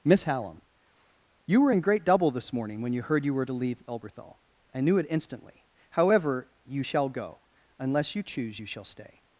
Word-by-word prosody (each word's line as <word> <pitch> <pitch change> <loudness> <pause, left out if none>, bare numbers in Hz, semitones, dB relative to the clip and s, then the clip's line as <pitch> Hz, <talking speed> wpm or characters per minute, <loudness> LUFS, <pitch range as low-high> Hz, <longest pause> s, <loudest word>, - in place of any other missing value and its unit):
"Miss 185 +6 +6
Hallam" 125 - -4 0.8
"You 220 - +6
were 285 -2 +6
in 205 -7 +4
great 205 +2 +2
double 180 -3 +5
this 125 -4 -6
morning 110 -3 -5
when 120 +1 -3
you 125 0 -2
heard 150 +3 +1
you 140 -1 0
were 135 -1 -1
to 130 - -6
leave 125 -1 -4
Elberthal. 115 -4 -12 0.4
I 130 - -5
knew 175 +8 +4
it 170 - 0
instantly. 160 -1 -6 0.2
However, 165 - +3 0.2
you 135 +2 -5
shall 140 +1 0
go - - -10 0.4
unless 145 +3 -1
you 205 - -3
choose. 115 - -7
You 110 - -11
shall 95 - -9
stay." - - -15
140 Hz, 200 wpm, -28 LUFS, 125-170 Hz, 0.8 s, Miss